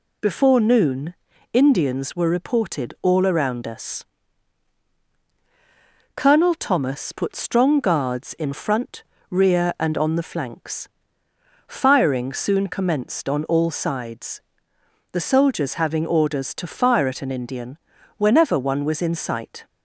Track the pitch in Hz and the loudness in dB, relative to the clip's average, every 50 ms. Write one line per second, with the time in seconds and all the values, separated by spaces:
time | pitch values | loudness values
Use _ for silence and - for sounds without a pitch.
0 | _ _ _ _ - - - - 277 269 262 247 214 220 247 233 185 139 131 131 | _ _ _ _ -2 -2 2 4 4 6 6 6 4 4 4 4 4 2 0 -2
1 | 143 170 - _ _ _ _ _ _ _ - 247 277 294 254 196 147 131 127 135 | -6 -8 -10 _ _ _ _ _ _ _ 2 4 6 6 6 4 2 0 0 -2
2 | 135 - - 180 175 165 175 175 _ - - 233 220 - - - 123 123 - _ | -4 -6 -2 -2 0 0 0 -2 _ -2 0 0 0 -2 -4 -6 -6 -6 -8 _
3 | - 180 180 185 185 190 175 160 143 131 123 120 123 120 110 - - - - - | 0 2 2 4 2 2 2 2 0 0 -2 -4 -6 -8 -10 -10 -12 -12 -12 -14
4 | - _ _ _ _ _ _ _ _ _ _ _ _ _ _ _ _ _ _ _ | -14 _ _ _ _ _ _ _ _ _ _ _ _ _ _ _ _ _ _ _
5 | _ _ _ _ _ _ _ _ _ _ _ _ _ _ _ _ _ _ _ _ | _ _ _ _ _ _ _ _ _ _ _ _ _ _ _ _ _ _ _ _
6 | _ _ _ - - 277 294 302 349 359 330 _ - - 202 156 135 127 143 - | _ _ _ 0 4 4 4 6 4 2 0 _ -2 -2 -2 -2 0 -4 -6 -6
7 | - - - - 185 - - - - - - 240 254 277 302 285 - 202 170 151 | -10 -14 -8 -6 -6 -6 -6 -10 -10 -2 2 2 4 4 2 2 2 0 0 0
8 | 135 127 123 127 - - - _ 156 139 135 - - - 208 226 247 _ - - | 0 -2 -4 -6 -8 -12 -10 _ -6 -6 -6 -6 -2 -2 -2 -2 -2 _ -14 -20
9 | _ _ _ _ _ _ 180 180 190 190 180 175 175 175 - - 160 156 156 151 | _ _ _ _ _ _ 0 2 2 2 2 2 0 -2 -2 -2 -2 -2 0 0
10 | 151 156 160 165 165 - - 170 135 120 120 - _ - - - - _ _ _ | 0 0 0 -2 -4 -4 -6 -6 -6 -6 -10 -14 _ -14 -12 -12 -14 _ _ _
11 | _ _ _ _ _ _ _ _ _ _ _ _ _ _ - - - 262 285 269 | _ _ _ _ _ _ _ _ _ _ _ _ _ _ -8 0 2 4 4 6
12 | 202 151 135 123 123 131 135 - - - 196 196 196 185 - - 185 180 165 135 | 4 2 2 0 -2 -4 -6 -6 -2 0 0 0 0 -2 -4 -2 0 0 0 -2
13 | 117 - - - - 135 143 147 156 - 170 165 170 170 - - - 160 139 127 | -4 -6 -10 -8 -4 -2 -2 -2 0 0 2 2 2 0 -2 -4 -4 -4 -4 -4
14 | 120 117 113 117 - - - - _ _ _ _ _ _ _ _ _ _ _ _ | -8 -10 -12 -12 -14 -16 -16 -16 _ _ _ _ _ _ _ _ _ _ _ _
15 | _ _ - 175 - - 269 262 285 277 - - 143 131 - - 165 151 151 156 | _ _ -6 -6 -2 2 4 4 4 4 2 0 -4 -4 -2 -2 -2 0 0 -2
16 | 160 - 170 160 151 151 - 135 135 - - - - 165 - - 247 254 247 190 | -2 0 2 2 2 2 0 -4 -6 -6 -8 -10 -12 -12 -2 0 2 2 4 2
17 | 143 131 127 - 139 131 135 127 123 120 131 123 120 123 143 _ _ _ _ _ | 2 0 -2 -4 -6 -6 -6 -6 -6 -6 -8 -8 -8 -10 -14 _ _ _ _ _
18 | - _ _ _ 208 208 226 311 330 - 196 139 123 135 135 143 143 151 156 - | -20 _ _ _ 2 4 4 4 4 4 0 0 0 0 -2 0 0 -2 -2 -2
19 | 175 165 170 160 - - 123 113 117 _ - - - _ _ _ | -2 -2 -2 -4 -4 -4 -4 -6 -6 _ -16 -20 -20 _ _ _